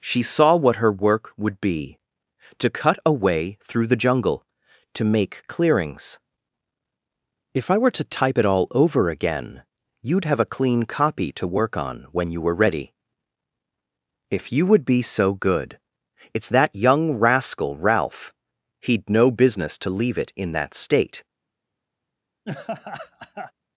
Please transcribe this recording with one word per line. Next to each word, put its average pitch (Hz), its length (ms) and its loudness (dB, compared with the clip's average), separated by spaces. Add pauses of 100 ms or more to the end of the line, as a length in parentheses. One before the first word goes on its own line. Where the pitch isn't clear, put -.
She - 220 -2
saw 156 320 4
what 131 220 2
her 110 140 2
work 104 460 0
would 101 240 -4
be: 80 380 -4 (580)
to - 140 0
cut - 340 0
a 156 80 4
way 95 480 -2
through 117 240 -4
the 113 160 0
jungle, 120 420 0 (520)
to 117 100 -2
make 107 420 0
clearings. 104 720 -2 (1300)
"If - 160 -4
I 190 80 2
were 240 140 4
to - 420 -2
type 127 60 0
it 107 80 2
all 95 260 2
over 135 380 2
again, 76 540 -6 (380)
you'd 175 220 -2
have 151 160 0
a - 120 0
clean 120 320 0
copy 110 500 -2
to 90 220 -6
work 110 200 -2
on 65 380 -6
when 85 180 -2
you 85 80 -6
were 85 260 0
ready." 78 300 -2 (1400)
"If - 220 -6
you 156 160 0
would 190 180 4
be 123 160 2
so 98 320 0
good. 87 460 -2 (540)
It's - 180 -6
that 131 240 2
young 135 420 2
rascal 113 600 0
Ralph. 95 540 0 (480)
He'd 113 300 -2
no 117 220 4
business 107 480 0
to 95 100 -4
leave 101 300 -2
it - 160 -6
in 92 160 -6
that 76 240 -4
state." - 480 -2 (2500)